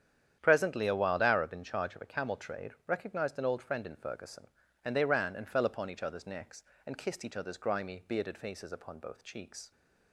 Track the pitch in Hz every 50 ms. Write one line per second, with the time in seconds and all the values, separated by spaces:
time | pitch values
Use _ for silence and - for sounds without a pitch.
0 | _ _ _ _ _ _ _ _ - 160 156 147 147 135 - 120 107 101 101 98
1 | 101 92 90 87 113 120 113 95 80 80 90 87 87 - - 101 90 87 - -
2 | - _ - 143 139 120 98 - - - - - 92 - - _ _ - 175 175
3 | - 208 - 175 156 139 - - 131 127 127 123 - - 139 123 104 90 78 -
4 | - - 58 - - - - - - _ _ _ _ _ _ _ _ 120 123 143
5 | 147 139 143 123 95 90 95 101 110 - - 131 123 110 - - 98 95 90 -
6 | 92 82 82 87 - 98 98 85 85 _ - - _ _ - _ _ - 135 139
7 | - 190 175 - - 113 - 104 90 90 90 - - 113 101 98 98 92 92 92
8 | - - 117 107 98 95 - - - 104 95 - - 82 90 - - - 82 78
9 | - - - _ _ - - - 90 - - - - - _ _ _ _ _ _
10 | _ _